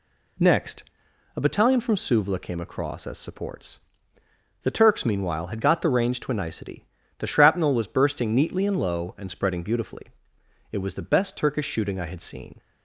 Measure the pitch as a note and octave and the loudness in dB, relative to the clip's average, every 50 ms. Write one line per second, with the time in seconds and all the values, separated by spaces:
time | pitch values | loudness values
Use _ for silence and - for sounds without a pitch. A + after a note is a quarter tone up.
0 | _ _ _ _ _ _ _ - F3 F3+ C#3+ G2 - - - - - _ _ _ | _ _ _ _ _ _ _ 2 4 4 4 4 0 -4 -12 -14 -16 _ _ _
1 | _ _ _ _ _ _ _ C#3+ B2+ - - - G#3+ B3+ C4 B3 - - G#3+ - | _ _ _ _ _ _ _ -2 -2 0 2 4 4 4 4 2 2 0 0 0
2 | - - B2 A2 F#2+ G2 F#2+ F2 - - F2+ E2+ E2+ - - - E2 D2+ C2+ E2+ | 2 2 2 2 2 0 -4 -4 -4 -6 -6 -6 -6 -6 -6 -6 -6 -6 -6 -8
3 | - - A#1+ - - - - - F2 C2 G1+ - - - - _ _ _ _ _ | -8 -10 -8 -8 -10 -12 -8 -8 -8 -8 -8 -12 -16 -18 -18 _ _ _ _ _
4 | _ _ _ _ _ _ _ _ _ _ _ _ _ - - - A3+ A3 - - | _ _ _ _ _ _ _ _ _ _ _ _ _ -4 2 6 4 4 4 4
5 | - A2+ G#2 G2 G2 F2 D#2+ D#2+ E2+ F2+ A2+ A2+ A2+ C#3+ E3 - - D#3+ B2+ B2 | -2 0 0 0 0 -2 -2 -2 -4 -6 -6 0 2 2 2 2 2 0 2 2
6 | A#2+ A#2+ B2+ - - - B2 G#2 F2 E2 E2 - - - G1+ G1+ _ _ _ _ | 2 0 -2 -4 -4 -4 -4 -2 -2 -4 -6 -8 -12 -12 -12 -14 _ _ _ _
7 | _ _ _ _ - G#2+ - - D3 D3+ - F3 E3 D3 C3+ A#2 G#2+ - _ C3 | _ _ _ _ -6 -2 4 6 6 6 6 4 0 2 2 2 0 0 _ 2
8 | C#3 C#3+ - - B2 G#2+ A2 B2 D#3 - - F#3 G3 G3+ G3+ E3+ G#2+ F2+ F2 E2+ | 2 2 2 -2 -2 2 2 2 2 2 0 -2 0 0 0 0 0 0 0 -2
9 | F2 F2+ - - G2 F#2+ - - - F#2+ F2+ F2 E2+ G2 A2+ A#2 A2 - - - | -4 -6 -8 -10 -10 -10 -4 -2 0 0 0 -2 -2 -2 -2 -2 -2 -6 -10 -16
10 | - - _ _ _ _ _ _ _ _ _ _ _ _ - G2+ F#2+ F#2+ - - | -16 -18 _ _ _ _ _ _ _ _ _ _ _ _ -6 -4 -4 -2 -4 -6
11 | F2+ - D3 F3 G3+ - - - - D3 C#3+ D3+ C#3+ - - A#2 G#2 G2 F#2+ F#2+ | -2 2 2 2 2 0 -4 0 0 0 0 0 -6 -2 -2 -2 -2 -2 -2 -4
12 | F2 D#2+ F#2 E2+ - - - C2 B1 G1+ - - _ _ _ _ | -4 -6 -8 -8 -10 -10 -10 -10 -12 -14 -16 -20 _ _ _ _